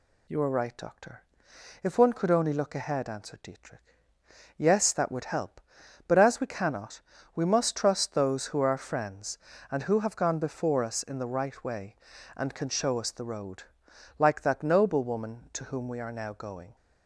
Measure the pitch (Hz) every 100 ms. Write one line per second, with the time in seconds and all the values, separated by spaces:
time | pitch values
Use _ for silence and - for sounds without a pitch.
0 | _ _ _ 151 143 131 120 - 113 _
1 | - 120 _ _ _ - - - 185 -
2 | 247 226 180 170 160 147 139 143 127 139
3 | 117 107 - - - - - - _ _
4 | _ _ _ - - - 156 202 - -
5 | 139 127 - 147 95 - _ - - -
6 | - 175 220 - 262 - 175 117 110 -
7 | _ - - - 170 226 240 - 202 190
8 | - - 139 135 - 147 135 135 - 135
9 | 104 98 104 - - - - 139 135 214
10 | 214 - 175 160 151 - 165 139 113 -
11 | - 135 120 131 135 - 131 113 98 _
12 | - - - - 135 - 135 - 147 120
13 | 110 - 117 110 98 92 - _ _ -
14 | - - 151 - 147 131 151 175 208 151
15 | 120 117 110 117 - - 131 131 123 120
16 | 117 117 107 104 107 92 87 - _ _